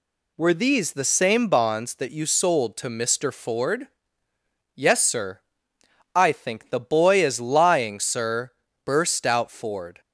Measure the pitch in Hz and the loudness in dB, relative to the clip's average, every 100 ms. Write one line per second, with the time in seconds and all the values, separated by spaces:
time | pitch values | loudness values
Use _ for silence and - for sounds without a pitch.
0 | _ _ _ - 170 165 247 277 170 139 | _ _ _ -2 0 2 0 0 -2 -4
1 | 131 - 185 226 226 139 113 110 120 - | -2 2 2 2 2 2 2 -2 -8 -10
2 | 135 156 147 - 185 165 117 - 127 113 | -10 -6 -2 0 2 2 0 -6 -10 -6
3 | 120 - 139 - - 113 135 240 262 _ | -2 -2 -2 -6 -6 -4 -2 -4 -8 _
4 | _ _ _ _ _ _ _ - 147 233 | _ _ _ _ _ _ _ -2 2 4
5 | - 127 98 95 _ _ _ _ _ _ | 2 0 -6 -12 _ _ _ _ _ _
6 | _ 180 180 139 - 110 _ 127 117 156 | _ 2 2 2 -8 -10 _ -8 0 4
7 | 175 196 151 117 120 147 175 165 110 101 | 4 4 2 -2 0 4 4 4 0 -4
8 | - 127 113 113 127 _ _ _ - 143 | -4 -4 -4 -4 -8 _ _ _ -2 0
9 | 170 - 131 120 113 - 113 101 87 90 | 0 -2 0 0 -2 -8 -8 -8 -10 -18
10 | _ | _